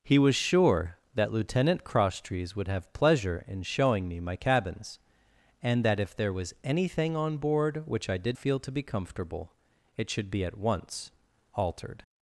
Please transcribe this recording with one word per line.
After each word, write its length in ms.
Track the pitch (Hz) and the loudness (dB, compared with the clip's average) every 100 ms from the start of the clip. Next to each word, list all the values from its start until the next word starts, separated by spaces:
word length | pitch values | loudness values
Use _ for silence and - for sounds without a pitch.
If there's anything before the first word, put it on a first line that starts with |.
He 140 | - 143 | 6 6
was 180 | 139 | 6
sure 600 | 127 - 180 175 87 82 - _ | 4 2 6 6 4 0 -10 _
that 160 | 107 107 | -2 0
Lieutenant 520 | 110 104 127 143 180 | 0 0 2 2 0
Crosstrees 720 | - 123 98 - - 90 90 | 0 2 2 0 -8 -6 -6
would 120 | 101 95 | -6 -4
have 240 | 95 - | -4 -6
pleasure 500 | - 151 156 98 85 - | 2 4 4 2 -4 -6
in 160 | 95 | -10
showing 440 | 92 - 135 104 90 | -6 0 2 2 -2
me 120 | 85 | -6
my 160 | 87 | -6
cabins, 640 | 90 135 131 92 107 110 - _ _ _ _ _ _ | -4 2 2 0 -10 -14 -18 _ _ _ _ _ _
and 240 | 120 120 | 0 2
that 140 | 113 104 | 2 2
if 160 | 98 | -2
there 180 | - 104 | -2 -2
was 200 | 92 90 - | -2 -6 -8
anything 520 | 139 160 185 - 160 | -4 -2 0 -2 -2
on 220 | 160 156 151 | 0 -2 -2
board 460 | 147 151 151 151 | 0 2 0 -2
which 240 | 156 113 - | -4 -4 -2
I 80 | 92 | -2
did 200 | 113 | -2
feel 240 | 127 139 135 | -2 -2 -2
to 120 | - | -2
be 120 | 135 | -8
comfortable, 680 | 135 107 87 - 85 82 82 _ _ _ _ - | -4 -6 -4 -8 -8 -8 -10 _ _ _ _ -8
it 120 | 113 | -4
should 200 | - 98 | -4 -4
be 140 | 101 | -2
at 140 | 90 107 | -2 -2
once 540 | 107 90 - - - _ _ _ _ | -2 -2 -4 -14 -14 _ _ _ _
altered. 480 | - 90 - - 90 _ _ | -4 -4 -4 -14 -14 _ _